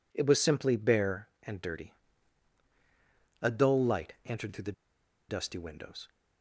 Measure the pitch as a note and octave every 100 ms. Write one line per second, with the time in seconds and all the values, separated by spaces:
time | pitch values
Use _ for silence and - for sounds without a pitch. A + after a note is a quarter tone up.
0 | _ - C#3 C#3 - C#3+ C3+ A#2 A2 A2+
1 | G2 F#2 G#2+ _ - G2 F2+ D#2+ D#2+ _
2 | _ _ _ _ _ _ _ _ _ _
3 | _ _ _ _ A#2 A2+ C3+ C3+ B2 F#2+
4 | - - - A2+ G#2+ F#2+ G2+ G2 _ _
5 | _ _ _ F#2 - F#2 E2+ D2 - -
6 | - _ _ _